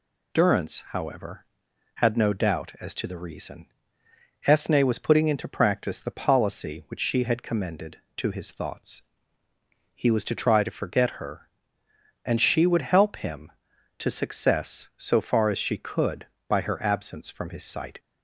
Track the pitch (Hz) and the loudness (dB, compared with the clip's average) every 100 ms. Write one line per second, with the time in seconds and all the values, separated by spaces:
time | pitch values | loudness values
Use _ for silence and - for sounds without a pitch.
0 | _ _ _ - 180 113 78 - - 95 | _ _ _ 2 4 4 0 -6 -6 -6
1 | 80 85 90 90 _ _ _ _ _ - | -6 -8 -12 -12 _ _ _ _ _ 0
2 | 120 110 107 98 107 85 76 - 87 - | 2 4 0 2 0 0 -6 -12 -8 -6
3 | 90 90 87 80 - 76 85 _ _ _ | -6 -8 -8 -8 -8 -8 -18 _ _ _
4 | _ _ _ _ - 151 - 147 135 120 | _ _ _ _ 4 4 4 2 4 0
5 | - 156 156 143 - - 110 98 - - | 4 4 4 -2 -6 0 0 2 -4 -4
6 | - - - 135 104 - 82 78 - - | -6 -2 2 4 4 0 -4 -8 -10 -6
7 | - 127 120 120 - 113 90 80 80 - | -2 0 0 -2 -2 -2 -2 -6 -12 -14
8 | _ - 107 95 82 - 76 - - - | _ -4 -4 -4 -8 -4 -6 -6 -8 -8
9 | _ _ _ _ _ _ _ _ _ _ | _ _ _ _ _ _ _ _ _ _
10 | 120 110 - 113 - 107 101 - 90 131 | 0 0 -2 -2 2 2 2 -6 -2 0
11 | 123 - 71 76 _ _ _ _ _ _ | 0 -4 -12 -12 _ _ _ _ _ _
12 | _ _ - 117 - - 180 170 127 185 | _ _ -2 2 2 4 4 2 4 4
13 | 208 - 85 76 78 _ _ _ _ _ | 4 0 -8 -8 -16 _ _ _ _ _
14 | 127 - 135 - - 82 78 - - _ | -2 0 0 2 4 2 -2 -4 -6 _
15 | - 117 - 120 107 101 - 107 - - | 0 0 2 2 2 0 -2 -4 -4 -2
16 | 123 78 - _ _ 101 95 95 104 101 | -2 -4 -14 _ _ 0 0 -2 0 -2
17 | - 78 - - 85 76 - - 69 - | -2 -8 -12 -8 -8 -2 -2 -2 -6 -14
18 | _ _ | _ _